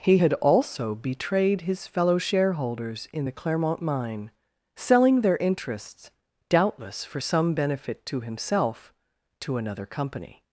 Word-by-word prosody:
He 190 0 +7
had 170 -5 +5
also 140 - +2
betrayed 190 - 0
his 190 +2 -4
fellow 175 -1 +2
shareholders 125 - -1
in 150 -4 -4
the 130 - -4
Clermont 160 +2 -2
mine, 115 -9 -4 0.4
selling 255 0 +5
their 190 -4 +3
interests, 135 - -4 0.4
doubtless - - +1
for 145 - -8
some 165 +4 +1
benefit 145 -3 -3
to 135 - -4
himself, 115 - -3 0.5
to 130 - -3
another 105 -4 -6
company. 140 +4 -8
150 Hz, 130 wpm, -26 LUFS, 120-185 Hz, 0.5 s, He